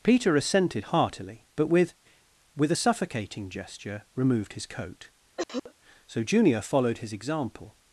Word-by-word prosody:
Peter 240 -6 +5
assented 165 - +2
heartily, 100 +3 -1
but 150 0 +2
with 175 +1 +4 0.6
with 150 +3 +2
a 170 - +3
suffocating 150 - -1
gesture 100 +2 -10
removed 130 -6 +1
his - - -8
coat, - - -12 1.0
so 115 - -4
Junior 120 - +4
followed 120 0 +1
his 115 -2 -10
example. 120 +4 -6
130 Hz, 130 wpm, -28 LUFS, 110-170 Hz, 1.0 s, Peter